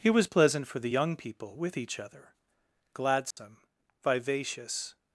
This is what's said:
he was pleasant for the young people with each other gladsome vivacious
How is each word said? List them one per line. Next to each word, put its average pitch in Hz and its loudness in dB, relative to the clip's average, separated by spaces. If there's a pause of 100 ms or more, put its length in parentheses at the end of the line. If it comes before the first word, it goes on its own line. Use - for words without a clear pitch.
he 220 4
was 226 6
pleasant 151 4
for 135 -6
the 120 -4
young 147 0
people 107 -12
with 170 -6
each 117 -8
other 139 -18 (600)
gladsome 131 -2 (440)
vivacious 127 -4 (180)